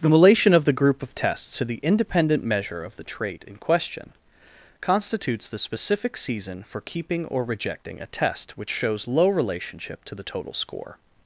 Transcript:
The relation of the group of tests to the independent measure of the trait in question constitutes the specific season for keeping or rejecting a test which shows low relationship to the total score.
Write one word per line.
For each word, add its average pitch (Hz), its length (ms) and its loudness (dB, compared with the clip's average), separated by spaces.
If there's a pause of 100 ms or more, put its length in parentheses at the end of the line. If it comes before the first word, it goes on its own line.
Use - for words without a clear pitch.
The 156 80 4
relation 180 460 8
of 151 100 6
the 147 80 6
group 135 300 2
of 127 100 -14
tests - 460 -4
to 123 60 0
the 117 180 -6
independent 165 600 2
measure 101 400 -2
of 117 120 -12
the - 80 -14
trait - 440 -8
in 101 100 -18
question - 560 -2 (680)
constitutes 190 680 -2
the 110 120 -8
specific - 580 -2
season 98 500 -4
for 107 140 -8
keeping 170 440 -6
or 127 180 -2
rejecting 101 580 -6
a - 60 -10
test - 500 -4
which - 140 -8
shows 110 360 -4
low 151 200 4
relationship 101 800 -4
to - 100 -10
the 95 80 -12
total - 320 -8
score. - 420 -6 (280)